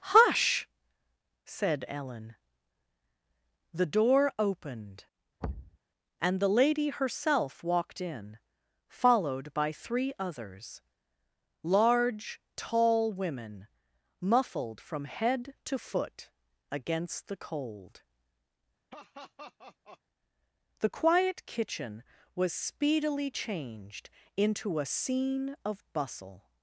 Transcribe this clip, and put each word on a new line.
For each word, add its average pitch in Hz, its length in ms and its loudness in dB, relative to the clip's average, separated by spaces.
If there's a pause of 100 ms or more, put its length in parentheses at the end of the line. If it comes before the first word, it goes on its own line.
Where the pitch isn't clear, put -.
"Hush!" - 600 6 (760)
said 160 420 -2
Ellen. 120 480 -10 (1400)
The 175 140 0
door 247 520 4
opened, 120 680 -4 (1160)
and 185 180 0
the 190 120 2
lady 294 400 2
herself 254 720 -2
walked 175 380 -2
in, 110 360 -8 (500)
followed 151 680 2
by 151 180 0
three 262 460 -4
others 110 600 -8 (840)
large, 226 760 2 (160)
tall 226 560 2
women, 120 540 -6 (520)
muffled 175 600 0
from 143 240 -6
head 247 500 -2 (100)
to 269 120 -2
foot - 540 -6 (420)
against 160 560 -4
the 196 80 -6
cold. 110 680 -10 (2750)
The 214 100 2
quiet 359 560 2
kitchen 117 580 -6 (320)
was 180 180 2
speedily 294 800 0
changed 117 800 -8 (260)
into 202 420 2
a 143 80 0
scene 269 800 -2
of 208 200 -6 (100)
bustle. 98 560 -6 (120)